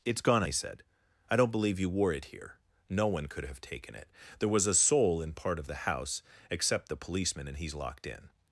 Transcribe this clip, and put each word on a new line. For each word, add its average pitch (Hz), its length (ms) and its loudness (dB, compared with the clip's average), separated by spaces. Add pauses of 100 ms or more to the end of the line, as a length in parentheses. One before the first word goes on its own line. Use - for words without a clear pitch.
"It's 120 160 0
gone," 117 220 6
I - 80 0
said. - 340 -6 (460)
"I 113 60 4
don't 120 160 6
believe 107 280 2
you 95 100 2
wore 95 240 2
it 69 120 -6
here. - 340 -16 (320)
No 104 180 2
one 80 180 -2
could 71 180 -8
have 69 160 -12
taken - 360 -14
it. - 140 -18 (300)
There 107 80 2
was 104 180 4
a 101 80 2
soul 95 480 4
in 80 120 -6
part 85 260 -2
of 71 80 -10
the 76 60 -6
house, 69 480 -4 (280)
except 98 380 0
the 76 80 -4
policeman 85 520 -4
and 69 100 -10
he's 78 160 -6
locked 67 320 -8
in." 67 240 -12 (220)